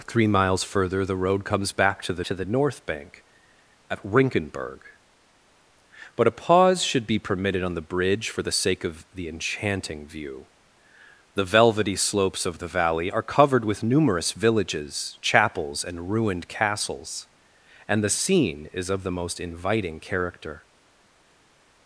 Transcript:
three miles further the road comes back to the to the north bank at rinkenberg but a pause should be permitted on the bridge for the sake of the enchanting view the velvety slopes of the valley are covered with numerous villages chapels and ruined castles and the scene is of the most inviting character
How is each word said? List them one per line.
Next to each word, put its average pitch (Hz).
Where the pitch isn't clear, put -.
three 113
miles 95
further 95
the 95
road 95
comes 98
back 98
to 95
the 87
to -
the 92
north 127
bank 73
at -
rinkenberg 80
but 113
a 113
pause 185
should 120
be 107
permitted 95
on 90
the 85
bridge 92
for -
the 85
sake -
of 85
the 90
enchanting 82
view 71
the 98
velvety 107
slopes 95
of 85
the 87
valley 85
are 113
covered 135
with 104
numerous 117
villages 92
chapels 90
and 87
ruined 104
castles -
and 104
the 104
scene 90
is 92
of 95
the 92
most 87
inviting 85
character 87